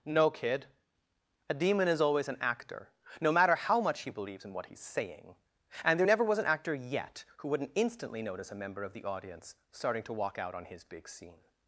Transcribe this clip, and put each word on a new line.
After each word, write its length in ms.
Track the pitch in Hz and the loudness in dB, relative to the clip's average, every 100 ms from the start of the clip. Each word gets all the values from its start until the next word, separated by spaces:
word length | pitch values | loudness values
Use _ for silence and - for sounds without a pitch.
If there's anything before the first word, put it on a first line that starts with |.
No, 260 | 151 156 156 | 2 6 6
kid, 340 | - 117 135 - _ _ _ _ _ _ _ - | 4 -2 -2 -6 _ _ _ _ _ _ _ -8
a 60 | |
Demon 340 | 139 180 202 180 | 0 2 4 4
is 140 | 160 | 4
always 260 | 151 147 135 | 4 4 0
an 100 | 127 | -2
actor, 480 | 127 117 - - - _ - - | -2 -2 -8 -12 -14 _ -20 0
no 120 | 156 | 2
matter 220 | 170 180 | 6 6
how 260 | 165 - 233 | 4 4 4
much 220 | 202 - | 4 0
he 80 | - | -6
believes 340 | - 101 95 | -6 -6 -8
in 80 | 101 | -8
what 140 | 92 | -8
he's 140 | - - | -10 -14
saying, 560 | - - 101 78 - - _ _ _ - | -6 -4 -4 -10 -18 -20 _ _ _ -2
and 160 | 165 165 | 2 4
there 80 | |
never 180 | 190 214 | 6 6
was 160 | 220 208 | 4 2
an 80 | 185 | 2
actor 260 | 156 170 | 0 -2
yet 520 | 143 123 127 - - - - | -6 -4 -4 -4 -14 -20 -10
who 100 | 147 | -4
wouldn't 240 | 143 143 | -2 0
instantly 480 | 196 233 233 127 113 | 0 0 -2 -10 -6
notice 300 | 110 92 95 | -6 -6 -8
a 80 | 101 | -8
member 240 | 98 98 | -8 -6
of 80 | 98 | -8
the 100 | 98 | -6
audience 540 | 98 95 98 85 - - _ | -6 -6 -8 -14 -16 -20 _
starting 320 | - 139 113 | -6 -2 -2
to 80 | 107 | -4
walk 260 | 110 98 113 | -4 -4 -4
out 160 | 90 | -8
on 120 | 90 85 | -8 -12
his 180 | 87 | -16
big 240 | - 85 - | -14 -16 -16
scene. 320 | - 87 82 _ _ | -18 -18 -20 _ _